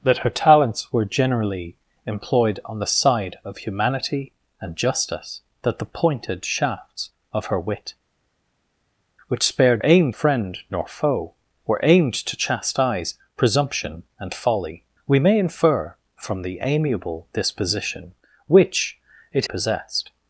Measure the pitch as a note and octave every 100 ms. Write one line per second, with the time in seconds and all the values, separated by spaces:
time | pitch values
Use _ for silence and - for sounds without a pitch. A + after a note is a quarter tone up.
0 | C3 B2 A#2+ - D#3+ D3+ C3 G#2+ - A#2+
1 | G#2 - C3 A#2+ G#2 F#2+ F2 - _ _
2 | - G#2 - B2+ A2 G2 - A2 G2 -
3 | C#3+ A#2 F#2 - G2+ G2 - G2 A2 C3+
4 | - C#3+ C3+ _ _ _ F2+ E2 A#2+ -
5 | - D#2+ - - _ _ A#2+ - A2+ -
6 | E3 B2+ - F2+ - - C#3 G2 - -
7 | - _ _ A2 - F#2+ F2+ G#2 - -
8 | _ _ _ _ _ _ _ _ _ _
9 | _ _ _ B2 - - B2+ A2+ C#3 F3+
10 | D3 - D3+ C3+ F#2+ F2 - F#2 - -
11 | D3+ A#2 E2+ _ _ _ - G#2+ D3+ F3+
12 | C#3+ - - - - B2 - - C3 G2+
13 | E2+ - _ - B2 A#2 C#3+ - - D#2+
14 | - _ F#2+ - B2 A2 E2 E2+ _ _
15 | - C#3 D#3+ G#3+ F3+ - D#3+ B2+ D#2 -
16 | _ _ - G2 F2+ F#2 C3 D3+ D3+ G2+
17 | F2 D#2+ - - - - F#2 G2+ - -
18 | E2+ _ _ _ - F3+ F3+ - - -
19 | _ - _ C#3 - F#2 A2 G#2 - -
20 | - _